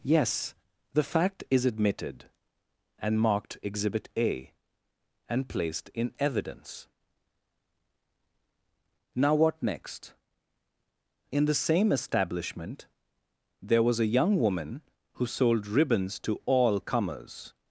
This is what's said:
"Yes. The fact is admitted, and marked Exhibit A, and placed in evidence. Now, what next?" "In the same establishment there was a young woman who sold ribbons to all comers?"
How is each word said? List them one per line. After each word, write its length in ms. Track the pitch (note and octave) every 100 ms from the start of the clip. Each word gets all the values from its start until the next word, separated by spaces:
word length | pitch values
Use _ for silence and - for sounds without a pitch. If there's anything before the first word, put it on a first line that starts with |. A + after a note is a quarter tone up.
"Yes. 520 | B2+ D#3 A#2+ - - - _ _ _
The 100 | D3
fact 400 | C#3+ D#3+ F#3 - -
is 120 | C3
admitted, 680 | B2 A2 G#2+ - D2 B1+ - _ _ _ _ _ _ _
and 240 | G#2+ A2
marked 380 | A2+ G#2 - -
Exhibit 480 | G#2 G#2 G2+ G#2+ - -
A, 360 | A2+ C2+ C2 _ _ _ _ _ _ _ _
and 180 | A#2+ C3
placed 420 | G#2 E2 D#2+ -
in 220 | - A#2 -
evidence. 720 | C#3+ A#2 E2+ A#1+ - - - _ _ _ _ _ _ _ _ _ _ _ _ _ _ _ _ _ _ _ _ _ _
Now, 220 | B2 C#3+
what 260 | D3+ D#3+ -
next?" 540 | A2+ E2 - - - _ _ _ _ _ _ _ _ _ _ _ _
"In 140 | C#3+
the 80 | D3
same 380 | D3+ - E3 G#3+
establishment 960 | C3+ - G#2+ F#2 F2 - - E2+ C#3 - _ _ _ _ _ _ _
there 220 | G#2 A#2
was 160 | A#2 A2+
a 120 | A2
young 280 | A#2+ F3 G3
woman 420 | A2 F#2 D2+ C3 _ _ _
who 140 | - B2
sold 400 | - B2 A#2 G#2
ribbons 500 | A2 D#3 G#2+ F#2+ -
to 200 | - G#2+ -
all 320 | C3 A#2+ G2+
comers?" 760 | - B2 F#2+ C2 A#1 - - _ _